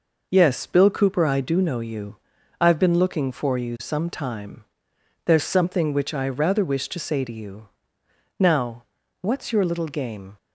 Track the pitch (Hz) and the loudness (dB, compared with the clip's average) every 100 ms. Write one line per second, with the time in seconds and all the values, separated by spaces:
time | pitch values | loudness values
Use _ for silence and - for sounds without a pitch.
0 | _ _ _ 190 160 - - 175 202 202 | _ _ _ 4 4 2 0 4 4 4
1 | 196 190 156 139 131 170 180 123 113 110 | 0 2 0 0 0 0 0 -2 -4 -6
2 | 101 104 _ _ _ _ 170 156 180 170 | -8 -12 _ _ _ _ 2 4 2 2
3 | 185 160 135 - 143 127 120 117 - 151 | 2 0 -4 -2 -2 -2 -4 -6 -4 -4
4 | 170 - 135 113 101 - _ _ _ _ | -4 -4 -6 -6 -8 -14 _ _ _ _
5 | _ _ - 160 - 180 175 180 156 143 | _ _ 2 2 4 0 2 0 0 -2
6 | 139 143 135 131 156 202 165 135 - 170 | -2 -4 -4 0 0 0 0 -2 -4 -8
7 | - 143 127 110 104 101 110 _ _ _ | -4 -4 -4 -8 -10 -12 -18 _ _ _
8 | _ _ _ _ 185 151 123 117 _ _ | _ _ _ _ 2 4 0 -8 _ _
9 | _ _ 185 269 - 220 180 170 160 143 | _ _ -4 -4 -2 0 0 -2 -4 -4
10 | 123 107 95 104 _ | -6 -8 -12 -18 _